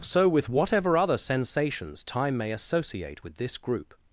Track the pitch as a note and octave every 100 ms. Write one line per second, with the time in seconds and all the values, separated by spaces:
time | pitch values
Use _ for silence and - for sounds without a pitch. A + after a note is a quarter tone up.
0 | E3 F3+ F#3+ D#3 B2+ B2+ F#3+ G#3+ F3+ E3
1 | F#3 B2+ - C3 B2 D3 D3 - D#2+ C#2+
2 | - B2 C#3 B2+ A2 A2 - E3+ - G2
3 | D#2 D2 F2 D#2 A#2+ - - A2+ - -
4 | _